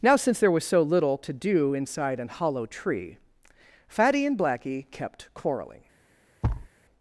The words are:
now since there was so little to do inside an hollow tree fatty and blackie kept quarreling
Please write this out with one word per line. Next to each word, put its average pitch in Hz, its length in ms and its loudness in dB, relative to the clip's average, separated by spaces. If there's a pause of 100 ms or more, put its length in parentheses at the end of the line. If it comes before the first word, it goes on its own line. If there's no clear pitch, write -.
now 254 120 8
since 254 240 2
there 202 120 4
was 160 140 0
so 180 160 4
little 151 380 2
to - 120 -10
do 143 420 0
inside 139 460 -4
an 120 100 -10
hollow 135 360 -4
tree 98 520 -6 (720)
fatty 277 380 2
and 285 120 -2
blackie 135 540 -4
kept - 420 -12
quarreling 120 480 -6 (1200)